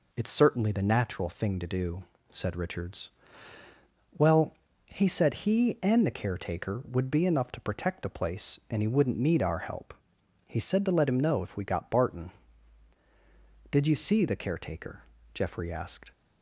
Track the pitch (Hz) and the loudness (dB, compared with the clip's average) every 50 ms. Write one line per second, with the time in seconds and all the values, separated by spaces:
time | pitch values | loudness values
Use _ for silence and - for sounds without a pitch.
0 | _ _ _ - 110 - - - 147 147 - 123 110 107 95 98 98 101 110 120 | _ _ _ -6 -4 -2 4 6 4 6 6 2 0 0 0 2 2 4 4 4
1 | 120 - - - 92 85 - - 117 104 98 92 87 85 95 92 90 85 85 95 | 2 0 -2 -4 -4 -6 -4 -2 -2 -2 -2 -2 -4 -4 -2 -2 -2 -2 -4 -6
2 | 92 _ _ _ _ _ - - - 92 87 87 87 85 - 87 87 87 95 - | -10 _ _ _ _ _ -8 -4 -4 -4 -4 -4 -6 -4 -4 -8 -8 -6 -8 -8
3 | - - _ _ _ - - - - - - - - - - - _ _ _ _ | -10 -10 _ _ _ -20 -20 -20 -20 -20 -20 -20 -20 -20 -20 -20 _ _ _ _
4 | _ _ _ - 147 156 160 160 156 156 - _ _ _ _ _ _ _ - - | _ _ _ 4 4 6 6 6 4 2 -4 _ _ _ _ _ _ _ -2 0
5 | 196 180 - - 170 147 - - - 208 220 226 240 240 - - - 196 220 240 | 2 2 2 2 2 2 2 0 0 0 2 2 2 0 0 0 0 2 4 4
6 | 220 131 - - - 101 90 85 - - 85 85 - 95 98 123 135 107 120 127 | 4 2 0 -2 -4 -4 -4 -4 -4 -6 -6 -4 -4 -4 -6 -6 -6 -4 -2 -2
7 | 131 131 143 151 180 185 165 139 123 - - - _ - - - - 185 185 - | -2 0 0 0 2 2 2 0 0 -2 -8 -8 _ -6 -6 -2 -4 -4 -4 -4
8 | - 160 _ - 98 85 87 104 - - - - _ _ 113 110 107 110 123 139 | -10 -10 _ -4 -4 -4 -4 -4 -6 -6 -6 -10 _ _ -2 -2 -2 0 2 2
9 | 143 127 90 - 123 156 170 143 92 87 85 78 - - - - - _ - _ | 2 2 0 0 0 2 2 2 2 0 0 -2 -4 -8 -10 -10 -12 _ -20 _
10 | _ _ _ _ _ _ _ _ _ _ - 117 - - - 196 202 190 180 165 | _ _ _ _ _ _ _ _ _ _ -4 -2 0 2 0 0 2 2 2 2
11 | 151 139 127 127 143 160 151 101 90 - - 101 101 - 92 85 - - - 123 | 2 4 2 2 2 2 0 0 -2 -4 -6 -8 -4 -2 -2 -2 -2 2 2 2
12 | 127 - - 85 82 95 - - _ - _ _ _ - - - - _ _ _ | 2 2 0 -8 -12 -12 -14 -20 _ -20 _ _ _ -20 -20 -20 -20 _ _ _
13 | _ _ _ _ _ _ _ - - _ - - - - - 143 143 156 151 - | _ _ _ _ _ _ _ -20 -20 _ -20 -20 -10 0 0 2 2 2 0 2
14 | - - 208 226 190 117 101 - - 101 85 - - - 80 - - - - - | 2 2 2 2 2 0 -2 -2 -2 -4 -4 -4 -6 -10 -10 -10 -12 -14 -14 -16
15 | - - - _ - - - - 95 87 - - 85 85 82 80 80 - - - | -20 -20 -20 _ -20 -16 -4 -4 -4 -2 -2 -6 -6 -6 -6 -6 -6 -6 -8 -10
16 | - - _ _ _ _ _ _ | -10 -20 _ _ _ _ _ _